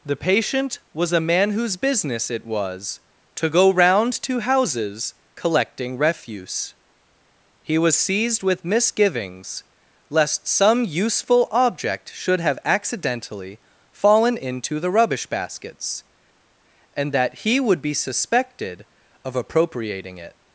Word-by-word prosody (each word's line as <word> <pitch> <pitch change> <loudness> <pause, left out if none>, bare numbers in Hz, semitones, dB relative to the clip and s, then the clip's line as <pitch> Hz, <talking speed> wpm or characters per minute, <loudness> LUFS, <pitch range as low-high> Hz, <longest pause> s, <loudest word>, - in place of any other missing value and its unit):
The 145 -2 -3
patient 225 - 0
was 175 +2 -2
a 170 - +4
man 175 +5 +2
whose 215 -2 -2
business 160 - 0
it 115 - -5
was 100 -3 -5 0.3
to 160 - -1
go 185 +4 +6
round 190 +6 +4
to 255 -2 -2
houses 125 - -1 0.2
collecting 135 -6 -1
refuse; 125 - -3 0.9
he 155 - -1
was 165 -1 +4
seized 220 +6 +2
with 185 -3 -1
misgivings 170 - 0 0.5
lest 155 0 +1
some 225 +5 +4
useful 225 +7 +2
object 245 +2 0
should 185 0 0
have 150 -6 0
accidentally 120 - -3 0.3
fallen 220 +4 +4
into 130 - -5
the 180 +3 -2
rubbish 225 +4 +2
baskets, - - -6 0.9
and 145 0 -3
that 125 -2 0
he 245 +5 +2
would 200 -8 +2
be 150 -1 -3
suspected 140 - -1 0.4
of 130 -1 -7
appropriating 115 - -2
it. 85 - -15
170 Hz, 125 wpm, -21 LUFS, -, 0.9 s, go